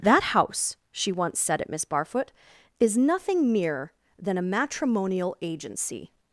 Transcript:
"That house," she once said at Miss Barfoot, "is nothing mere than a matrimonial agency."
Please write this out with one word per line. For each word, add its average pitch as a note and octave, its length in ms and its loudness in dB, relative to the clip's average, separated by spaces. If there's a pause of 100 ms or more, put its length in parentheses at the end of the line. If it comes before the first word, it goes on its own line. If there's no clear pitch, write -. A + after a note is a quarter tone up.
"That A#3 220 6
house," - 560 0 (160)
she - 180 -4
once F3 280 -2
said - 220 0
at - 80 -6
Miss - 160 -6
Barfoot, D#3 460 -4 (480)
"is A3 180 4
nothing D#4+ 540 2
mere D#3+ 420 0 (240)
than F#3 200 -2
a F3+ 40 0
matrimonial F#3+ 1000 0
agency." C#3+ 720 -8 (200)